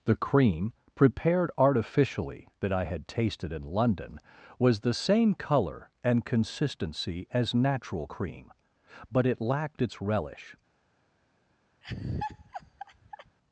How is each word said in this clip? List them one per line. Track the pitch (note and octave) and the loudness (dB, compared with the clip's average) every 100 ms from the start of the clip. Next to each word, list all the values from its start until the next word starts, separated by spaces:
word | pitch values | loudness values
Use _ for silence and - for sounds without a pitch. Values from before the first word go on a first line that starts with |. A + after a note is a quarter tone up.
The | - | 2
cream | G#2+ - C#3 B2+ D#2+ G#2 - _ | 0 4 4 4 2 -4 -6 _
prepared | - C#3 - E3 F3+ F3 - | 4 4 6 0 2 0 2
artificially | C3+ B2 G#2+ - C3+ - C#2+ B1+ - _ | 4 4 0 0 0 0 -8 -8 -18 _
that | G2+ | -2
I | F#2 | 0
had | D#2+ E2+ - | -2 -6 -6
tasted | - A2+ - D#2+ | -2 -2 -2 -6
in | D#2+ | -6
London, | C#2+ F#2+ A#2+ G3 A#1+ A#2 _ - - - | -4 2 2 0 -6 -14 _ -20 -20 2
was | B2+ G#2+ | 2 4
the | B2 | 0
same | A#2 - G#3+ A3+ | -2 0 4 4
color | F#3 - C#3+ E2+ C2 - _ | 0 2 2 2 -6 -18 _
and | B2 A#2+ | 0 0
consistency | - A2+ A2 - D3 - F2 - - F2 - | 0 0 0 -2 -4 -2 -6 -6 -6 -6 -4
as | B2 A#2+ | -2 0
natural | A#2+ C3+ C3+ - F#2 | 0 0 -2 -6 -8
cream, | C#2+ - F#2 C2+ B1 - _ _ _ - - | -8 -6 -6 -8 -18 -20 _ _ _ -20 -2
but | B2 B2+ | 0 2
it | A#2+ | 0
lacked | A2+ C#3 D3+ - | -2 -2 -4 -4
its | A#2+ - | -4 -2
relish. | G2+ G#2 D2 - - - _ _ _ _ _ _ _ _ _ _ _ _ - - - - G#5 - - F#5 - _ - _ _ - - _ _ | -2 -2 -2 -12 -20 -20 _ _ _ _ _ _ _ _ _ _ _ _ -12 -8 -6 -6 -6 -10 -18 -18 -18 _ -20 _ _ -20 -20 _ _